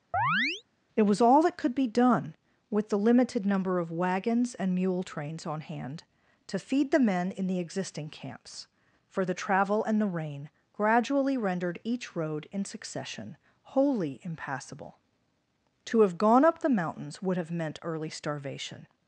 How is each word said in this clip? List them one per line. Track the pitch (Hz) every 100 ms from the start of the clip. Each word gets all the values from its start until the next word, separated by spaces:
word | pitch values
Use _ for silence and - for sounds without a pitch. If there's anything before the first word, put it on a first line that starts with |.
| _ 740 1017 1077 - - _ _ _ -
It |
was | 220 208
all | 233 277
that | 330 -
could | 294
be | 247 262
done, | 233 247 202 143 - _ _ _
with | 208 208
the | 202
limited | 214 247 247 240 196
number | 196 185 180
of | 165
wagons | 165 180 185 233 233 247
and | - 190
mule | 180 185 180
trains | 185 - 147 160 175
on | 156
hand, | 147 147 135 160 _ _ _ _ -
to | 190
feed | - 269 285
the | 320
men | 233 180 180
in | 196 185
the | 180
existing | 170 190 180 - 151
camps, | - 135 - - - - _ _ _ _
for | -
the | 180
travel | 180 - 190 196 214
and | - 214
the | 208
rain | 170 156 143 147 _ _
gradually | - 208 233 240 277 269 262
rendered | 202 180 175 170
each | 220 240 -
road | 175 156 151 -
in | 196
succession | 196 214 - 139 127 - 101 151 _ _
wholly | - 269 285 247 156 131
impassable. | 180 160 - 131 - 147 80 _ _ _ _ _ _ _ _ _
To | - 226
have | 202 170
gone | 214 247
up | 320 330
the | 320
mountains | 220 160 - 147 -
would | 190 185
have | 160
meant | 170 156 151
early | 170 160 156
starvation. | - 156 147 139 135 - - 151 _